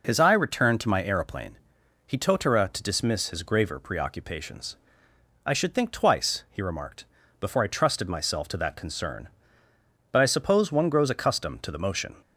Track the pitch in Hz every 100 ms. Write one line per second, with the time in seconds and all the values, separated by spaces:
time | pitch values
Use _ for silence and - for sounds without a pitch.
0 | - 123 165 214 156 - 120 113 113 95
1 | 95 95 - 67 57 - _ _ _ _
2 | _ 135 - 190 147 113 95 - - -
3 | 117 107 - 82 82 107 107 - - 87
4 | 69 - - 80 - 53 - - _ _
5 | _ _ _ _ - 139 180 - 240 -
6 | 208 95 - - - - 92 82 71 -
7 | - _ _ _ 101 131 104 - 156 -
8 | 90 82 - 80 73 87 78 - 85 -
9 | 82 55 - _ _ _ _ _ _ _
10 | _ 127 135 151 - 202 208 147 170 147
11 | 139 - 131 - 76 65 - 85 95 95
12 | - - _